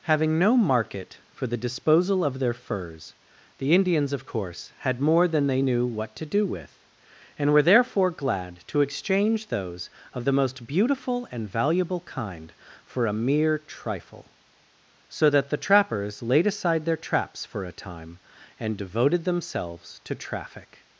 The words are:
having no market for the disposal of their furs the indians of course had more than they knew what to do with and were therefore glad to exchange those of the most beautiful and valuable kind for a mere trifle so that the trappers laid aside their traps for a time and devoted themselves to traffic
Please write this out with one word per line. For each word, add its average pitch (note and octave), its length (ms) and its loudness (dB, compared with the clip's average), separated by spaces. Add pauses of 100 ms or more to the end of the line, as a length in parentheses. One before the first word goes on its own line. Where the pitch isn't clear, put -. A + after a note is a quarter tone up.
having D#3 340 2
no G#3 180 4
market B2 600 0 (120)
for - 140 -4
the A2+ 160 -2
disposal F3 640 2
of C3 140 -2
their B2 160 0
furs E2+ 580 -8 (460)
the C3+ 120 0
indians E3+ 400 2
of B2+ 140 -6
course F#2 560 -6
had B2 220 -2
more E3 260 4
than D3+ 200 2
they C3 140 2
knew B2 280 2
what A2 300 -4
to D#3+ 100 -8
do G3+ 200 0
with F2+ 400 -8 (520)
and D3 160 2
were D3 80 8
therefore F#3+ 480 4
glad F#2+ 560 -4
to - 160 0
exchange G#3 640 0
those F2+ 400 -4 (240)
of B2 140 -4
the C3+ 80 2
most C3 320 0
beautiful B3 680 -2
and A2+ 160 -6
valuable E3 540 0
kind F2 500 -8 (320)
for A#2+ 220 -2
a G#2 80 0
mere D3 440 2
trifle - 760 -10 (760)
so - 220 2
that C#3 180 2
the D3+ 80 0
trappers A2+ 680 0
laid C3 240 2
aside E3 380 0
their D#3+ 140 -2
traps - 480 -4
for G2 180 -6
a F2+ 80 -6
time E2+ 460 -12 (420)
and A2 160 -2
devoted A#2+ 480 2
themselves G2+ 800 -6
to - 100 -6
traffic - 720 -10 (140)